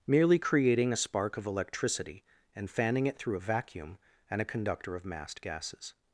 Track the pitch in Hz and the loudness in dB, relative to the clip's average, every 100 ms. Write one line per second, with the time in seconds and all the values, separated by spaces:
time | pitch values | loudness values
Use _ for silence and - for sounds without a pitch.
0 | - 143 170 175 - 151 127 117 123 117 | 4 4 6 4 6 4 6 6 4 0
1 | - 104 104 - 104 98 90 - 123 - | -2 0 -2 -2 -4 -4 -4 -2 -2 -2
2 | 85 76 _ _ _ 101 98 - 113 127 | -6 -14 _ _ _ -10 -6 -2 0 2
3 | 135 - - 95 92 110 - 90 78 95 | 0 -2 -4 -4 -2 -2 -4 -12 -12 -16
4 | _ _ _ 104 107 120 104 87 - 90 | _ _ _ -4 -4 -4 -2 -4 -6 -8
5 | 92 80 76 - 98 80 - - - _ | -8 -10 -10 -12 -10 -10 -10 -14 -18 _
6 | _ | _